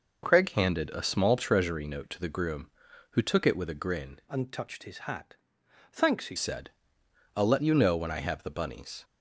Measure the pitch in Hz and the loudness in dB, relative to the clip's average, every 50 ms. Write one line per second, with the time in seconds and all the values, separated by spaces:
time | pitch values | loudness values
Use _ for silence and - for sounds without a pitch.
0 | _ _ _ _ - - 170 180 190 - - 107 95 92 85 82 78 73 82 85 | _ _ _ _ 2 6 6 6 6 4 0 2 2 2 2 0 -2 -4 -6 -6
1 | - - - 101 95 104 123 123 - - 110 98 90 85 85 78 73 73 73 71 | -6 -2 0 2 4 4 4 2 2 2 4 4 4 2 -2 -4 -6 -6 -8 -8
2 | - _ - - 90 82 - - 87 82 78 71 71 - _ _ _ _ - - | -8 _ -8 -6 -6 -6 -4 -4 -4 -2 -4 -6 -10 -14 _ _ _ _ -20 -20
3 | _ _ _ 123 110 - - 190 - 139 - 87 90 80 76 71 - 92 90 78 | _ _ _ -2 0 2 0 4 4 4 2 2 -4 -6 -6 -6 -4 -4 -4 -4
4 | 69 67 67 - _ _ 147 135 127 127 - - 120 - - - - 104 87 - | -6 -10 -16 -20 _ _ -4 -4 -4 -4 -6 -10 -8 -10 -12 -14 -14 -16 -14 -12
5 | - - 123 85 - _ - _ _ _ _ _ _ _ _ _ _ _ _ - | -10 -8 -8 -10 -10 _ -20 _ _ _ _ _ _ _ _ _ _ _ _ 2
6 | - 320 254 - - - 92 - - - 73 71 71 - _ _ _ _ _ _ | 2 2 2 0 -4 -10 -8 -6 -4 -6 -6 -8 -10 -16 _ _ _ _ _ _
7 | _ _ _ _ _ _ _ 104 104 107 131 135 143 156 156 147 113 92 85 82 | _ _ _ _ _ _ _ 2 4 4 4 4 4 4 4 6 6 4 4 2
8 | 82 80 78 76 71 87 78 - - 76 71 78 82 73 58 - - - - - | -2 -4 -4 -4 -4 -4 -4 -4 -6 -8 -6 -4 -6 -6 -6 -12 -14 -16 -16 -16
9 | - _ _ _ | -18 _ _ _